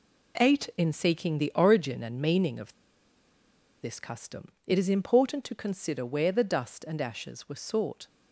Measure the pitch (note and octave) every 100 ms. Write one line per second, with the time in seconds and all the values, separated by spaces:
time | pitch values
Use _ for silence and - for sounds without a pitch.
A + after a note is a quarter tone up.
0 | _ _ _ - B3 C#4+ - - E3 D3+
1 | F3 E3 E3+ D3+ D3 - F#3 A3 C3+ B2
2 | A#2 B2 D3+ F3+ F3 A#2 G#2+ _ _ _
3 | _ _ _ _ _ _ _ _ A2+ -
4 | - A#2+ - G#2+ - _ - F#3+ F#3 G3
5 | - B3 C4 C#4+ - A3 G3+ F#3+ - C#3
6 | B2 D3 E3 G3 G3+ D#3+ A#2+ - - D#3
7 | B2+ A#2 - A#2+ - C#3+ - A3 E3 -
8 | - _ _